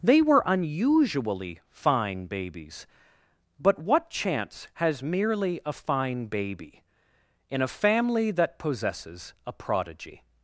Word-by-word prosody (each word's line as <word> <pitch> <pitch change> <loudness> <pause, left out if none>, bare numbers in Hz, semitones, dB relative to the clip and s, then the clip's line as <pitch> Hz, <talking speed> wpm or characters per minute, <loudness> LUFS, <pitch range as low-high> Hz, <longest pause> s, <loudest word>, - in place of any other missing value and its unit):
They 275 +6 +8
were 300 -3 +6
unusually 160 - +1
fine 105 - 0
babies, 90 -4 -9 0.7
but 195 +7 +4
what 305 - +2
chance - - -3
has 160 -6 -1
merely 190 +3 -1
a 150 - -3
fine 130 -3 -2
baby 100 -6 -7 0.7
in 135 0 -2
a 130 - +1
family 225 - +2
that 175 -2 0
possesses 105 - -5
a - - -7
prodigy? - - -5
150 Hz, 115 wpm, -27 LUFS, -, 0.7 s, They